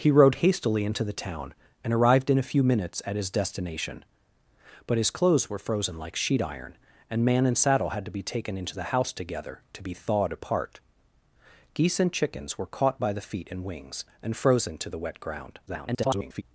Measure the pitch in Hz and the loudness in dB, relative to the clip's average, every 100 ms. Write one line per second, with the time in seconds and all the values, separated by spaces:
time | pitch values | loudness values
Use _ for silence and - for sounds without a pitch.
0 | 151 143 139 - 180 - 113 107 104 110 | 8 10 8 8 2 2 0 0 -2 -2
1 | 104 - 95 82 69 - _ _ 117 117 | -4 -4 -6 -8 -10 -14 _ _ 0 4
2 | 120 131 131 135 127 139 127 120 87 - | 6 6 4 2 2 2 4 2 0 -6
3 | - 101 95 107 95 - 87 80 - 64 | -6 -4 -2 -2 -2 -4 -6 -6 -8 -10
4 | - _ _ _ _ _ - - - 117 | -18 _ _ _ _ _ -20 -20 -2 0
5 | 110 - 180 156 - 104 - 107 101 82 | 0 2 4 4 2 -6 -2 -2 -2 -6
6 | 80 - - 131 82 71 64 - _ _ | -8 -6 0 0 0 -6 -12 -18 _ _
7 | _ 113 120 127 131 120 139 135 - 104 | _ 0 2 4 2 2 2 2 0 -4
8 | 95 98 - 120 107 95 90 95 87 127 | -6 -8 -6 -6 -4 -6 -6 -6 -2 -2
9 | 127 - 85 78 73 - _ - 92 90 | -2 -6 -8 -8 -8 -14 _ -12 -10 -8
10 | - 104 92 82 - 101 58 - _ _ | 0 0 0 -4 -4 -4 -4 -12 _ _
11 | _ _ _ _ - - _ - 170 - | _ _ _ _ -20 -20 _ 0 0 2
12 | 180 - 147 139 147 - 95 - 135 131 | 0 0 -2 -4 -10 -8 -10 0 0 2
13 | 113 101 - 101 85 92 95 78 69 - | -2 -4 -6 -8 -8 -8 -8 -10 -12 -14
14 | - _ 113 110 139 127 85 78 - 82 | -14 _ -8 0 2 2 0 -6 -8 -6
15 | 82 - - 76 - - - 85 - 120 | -8 -8 -10 -8 -12 -18 -10 -10 -4 -2
16 | - 101 - - - | 0 0 -4 -10 -10